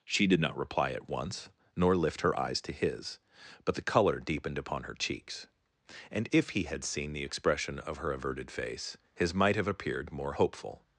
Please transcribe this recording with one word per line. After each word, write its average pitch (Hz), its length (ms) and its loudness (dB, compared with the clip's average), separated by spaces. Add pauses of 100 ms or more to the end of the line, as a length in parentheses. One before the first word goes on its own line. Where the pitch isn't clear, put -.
She - 240 2
did 90 140 6
not 73 160 0
reply 69 340 0
at - 180 -8
once, 67 400 -6 (260)
nor 90 200 6
lift 80 260 2
her 80 180 4
eyes 65 240 -2
to - 100 -8
his, - 460 -2 (460)
but 92 100 2
the - 60 -4
color 87 380 4
deepened 71 400 -4
upon 69 260 -6
her - 100 -10
cheeks; - 520 -8 (600)
and 113 220 -2
if 160 200 4
he 98 120 0
had 73 220 -6
seen 73 280 -4
the 71 120 -4
expression 73 540 0
of 76 180 -8
her 76 140 -2
averted 67 400 -6
face, - 460 -8 (180)
his 87 180 2
might 98 220 6
have 98 120 0
appeared 71 460 -4
more 71 200 -4
hopeful. - 540 0 (140)